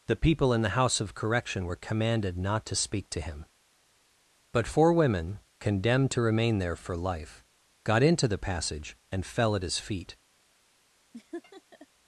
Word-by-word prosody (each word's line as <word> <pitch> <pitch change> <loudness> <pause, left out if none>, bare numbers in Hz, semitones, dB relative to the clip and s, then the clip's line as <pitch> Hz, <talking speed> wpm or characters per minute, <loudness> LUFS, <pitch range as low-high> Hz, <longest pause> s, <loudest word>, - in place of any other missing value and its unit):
The 115 - +2
people 145 -1 +3
in 115 -1 +2
the 110 - 0
House 130 -1 +4
of 105 -5 -6
Correction 110 -4 -2
were 90 0 -6
commanded 110 -3 -2
not 100 +4 -3
to - - -6
speak - - -1
to - - -5
him; 80 -1 -11 1.1
but - - +2
four 160 +2 +5
women, 105 - +1 0.2
condemned 120 +6 +2
to 125 - 0
remain 115 -1 +2
there 85 -3 -3
for 90 - -8
life, 85 -2 -7 0.4
got 110 +1 +3
into 150 -2 +5
the 95 - -3
passage, 75 0 -5
and 95 -2 -4
fell 110 0 +1
at 95 - -6
his 85 - -1
feet. - - -7
110 Hz, 160 wpm, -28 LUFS, 90-120 Hz, 1.1 s, four